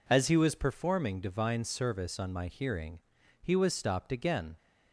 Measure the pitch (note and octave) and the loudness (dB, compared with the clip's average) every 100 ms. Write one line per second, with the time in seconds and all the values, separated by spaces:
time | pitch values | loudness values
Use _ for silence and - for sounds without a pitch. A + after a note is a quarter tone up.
0 | _ C3 C3 E3 D#3 - C#3 - E3+ F#3+ | _ 4 6 4 4 2 -2 -2 -2 0
1 | B2 F#2 G2 F#2+ A2 A#2 A2+ - B2 G2 | 0 -2 -4 -2 0 0 -4 -2 -2 -2
2 | F2 - F#2 F2+ F2 - C3+ F2+ D#2+ E2 | -4 -4 -6 -4 -6 -4 -4 -2 -6 -12
3 | _ _ _ _ - F#3 F#3+ - G#2+ F#2 | _ _ _ _ 0 2 2 0 -2 -2
4 | - B2 E3 C#3+ D#2+ D#2+ _ _ _ | -4 -4 -2 -2 -4 -12 _ _ _